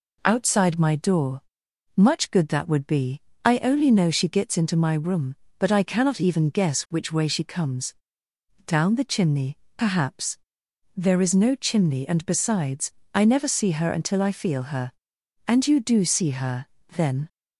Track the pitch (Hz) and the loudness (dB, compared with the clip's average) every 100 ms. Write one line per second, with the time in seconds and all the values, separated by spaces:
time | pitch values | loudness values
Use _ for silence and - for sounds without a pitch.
0 | _ _ - 240 - 214 180 165 160 151 | _ _ 0 0 0 2 2 2 0 0
1 | - 180 135 135 _ _ _ _ _ - | 0 0 -2 -6 _ _ _ _ _ 4
2 | 208 330 - 196 156 147 160 151 139 147 | 4 4 0 0 2 -2 -2 -4 0 -2
3 | 127 139 _ _ 240 247 254 285 294 208 | -2 -8 _ _ 0 0 0 2 4 4
4 | 170 - 180 196 196 - 160 165 165 156 | 4 0 -2 -2 -2 -2 0 0 0 0
5 | 165 185 131 135 - _ 185 208 190 208 | -2 -4 -4 -10 -20 _ 0 0 0 0
6 | 277 240 185 165 151 208 185 135 - 165 | -2 0 0 2 0 0 -2 -2 -4 -8
7 | - 156 156 - 156 180 147 127 - _ | -4 -2 -2 -4 -6 -4 -4 -6 -8 _
8 | _ _ _ _ _ _ - 156 170 233 | _ _ _ _ _ _ -2 0 2 0
9 | 269 - 170 143 135 - - - 220 185 | -2 0 2 0 -4 -8 -20 -4 -2 0
10 | 135 - - - _ _ _ _ _ - | -2 -4 -10 -10 _ _ _ _ _ -2
11 | 185 180 185 190 226 269 - 220 170 131 | 0 2 2 2 2 0 -2 2 2 0
12 | 135 170 - 170 - 208 139 139 - - | -2 -4 -2 -4 -2 -2 -2 -4 -8 -12
13 | _ 196 214 269 285 - 202 156 170 170 | _ 2 4 2 0 -2 -2 0 -2 -2
14 | - 190 196 190 196 135 131 135 127 _ | -2 0 -2 -2 -4 -4 -4 -6 -6 _
15 | _ _ _ _ - 247 277 294 233 226 | _ _ _ _ 0 0 2 0 2 2
16 | 175 - 160 131 131 127 - _ _ - | 2 0 -2 -2 -4 -4 -10 _ _ -2
17 | 156 131 151 _ _ | -2 -2 -6 _ _